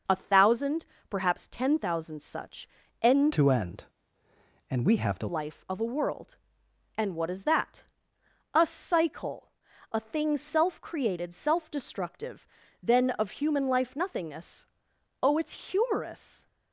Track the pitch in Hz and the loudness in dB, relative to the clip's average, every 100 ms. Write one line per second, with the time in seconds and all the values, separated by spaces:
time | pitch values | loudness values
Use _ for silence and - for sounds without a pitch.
0 | - 185 - 196 208 233 277 320 - _ | 0 -2 4 6 6 4 0 -4 -6 _
1 | _ 196 185 175 - - 262 311 190 165 | _ -2 0 0 -4 -2 0 0 0 -4
2 | 160 156 - - - - - _ _ _ | -4 -8 -6 -6 -8 -16 -18 _ _ _
3 | 233 277 294 214 139 127 90 - - _ | 4 4 4 4 4 4 0 -8 -18 _
4 | _ _ _ _ _ _ _ 127 135 220 | _ _ _ _ _ _ _ 0 2 2
5 | 110 98 107 170 151 - - 190 233 269 | 0 -2 -4 -4 -6 -12 -10 -6 -4 -2
6 | 226 - - - _ _ _ _ _ - | -2 -4 -14 -20 _ _ _ _ _ -4
7 | 214 165 165 190 240 311 - - _ _ | -2 -2 -4 -2 0 0 -2 -12 _ _
8 | _ _ _ _ _ 311 339 - - 320 | _ _ _ _ _ 0 2 0 0 2
9 | 330 - 156 120 _ _ _ - - 220 | 0 -2 -10 -10 _ _ _ -20 -6 -6
10 | - 302 302 294 - 320 349 - - 311 | -4 -2 0 0 2 2 2 -2 -10 -2
11 | 240 175 175 - 294 339 - 294 - - | -2 -2 -4 -2 0 0 -2 -6 -6 -6
12 | 175 - 135 107 _ _ _ _ 180 247 | -6 -6 -12 -12 _ _ _ _ 2 4
13 | 254 - 202 - 302 285 269 254 254 277 | 4 0 -4 -2 0 0 2 0 0 -4
14 | 381 202 160 147 - - - _ _ _ | -4 -4 -6 -6 -6 -6 -8 _ _ _
15 | _ _ 269 302 320 - - 381 508 254 | _ _ 2 2 -2 -8 -4 -2 0 -2
16 | 143 107 - - - _ _ | -4 -6 -8 -8 -14 _ _